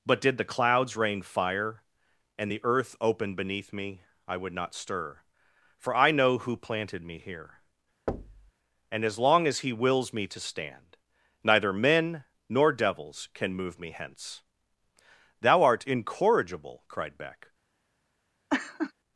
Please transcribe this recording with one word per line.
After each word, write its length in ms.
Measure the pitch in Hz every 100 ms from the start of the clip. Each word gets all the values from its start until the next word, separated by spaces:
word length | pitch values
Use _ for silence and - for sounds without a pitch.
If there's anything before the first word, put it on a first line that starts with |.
But 160 | - 120
did 160 | 135 123
the 80 |
clouds 500 | 104 - 120 123 127 110
rain 240 | 107 101
fire, 640 | - - 90 95 107 113 _ _ _ _ _ -
and 140 | 104
the 100 | 107
earth 320 | 123 127 120 -
open 360 | 113 107 101 92
beneath 360 | 95 101 -
me, 300 | 101 98 92 _ _ -
I 100 | 90
would 160 | 92
not 200 | 90 85
stir; 460 | - - 95 78 69 _ _ _ _ _ _
for 160 | 123
I 180 | 120 147
know 260 | 151 131 127
who 180 | - 117
planted 480 | - 110 104 92
me 140 | 85 82
here; 440 | 95 85 78 _ _ _ _ _ - - - - _ _ _ _ _
and 140 | 110
as 140 | 110 107
long 280 | 131 170 160
as 120 | 127
he 140 | 135
wills 400 | 110 127 131 117
me 140 | 113 98
to 120 | -
stand, 580 | - - 76 65 73 _ _ _ _ _
neither 300 | 110 107 101
men 520 | 95 127 165 165 165 - _ _
nor 240 | 117 156
devils 560 | 123 107 82 73 - -
can 200 | - 104
move 260 | 92 92 85
me 120 | 82
hence." 520 | - 76 - - - _ _ _ _ _ _ _ _ _ _
"Thou 220 | 117 170
art 240 | 143 113 135
incorrigible!" 1000 | 127 101 - 196 220 92 87 73 64 _
cried 280 | - 78 -
Beck. 320 | 71 - - _ _ _ _ _ _ _ _ _ _ 277 - - 311 _ _